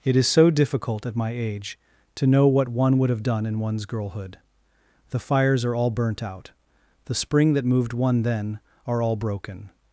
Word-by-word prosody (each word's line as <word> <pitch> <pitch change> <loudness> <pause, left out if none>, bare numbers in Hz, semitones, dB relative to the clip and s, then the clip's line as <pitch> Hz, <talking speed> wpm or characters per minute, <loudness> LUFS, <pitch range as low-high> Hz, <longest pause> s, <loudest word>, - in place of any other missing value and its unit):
It 130 -2 +1
is 130 -1 +5
so 160 +1 +7
difficult 135 -8 -1
at 120 -2 -6
my 115 -1 -2
age 105 -4 -6 0.4
to 135 - 0
know 135 +1 +6
what 135 -2 +3
one 130 +2 +2
would 130 -1 +2
have 115 -3 -2
done 110 -3 -1
in 110 0 -4
one's 110 -1 -4
girlhood. 100 -4 -8 0.7
The 125 - -2
fires 135 -1 +2
are 120 -1 -1
all 120 +1 0
burnt 115 -1 -3
out; 95 -4 -11 0.5
the - - -5
spring 150 +1 +3
that 140 -3 0
moved 125 -1 +1
one 125 -1 +1
then 105 -2 -3 0.3
are 120 -1 -1
all 115 -1 0
broken. 100 -2 -8
120 Hz, 195 wpm, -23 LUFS, 110-130 Hz, 0.7 s, so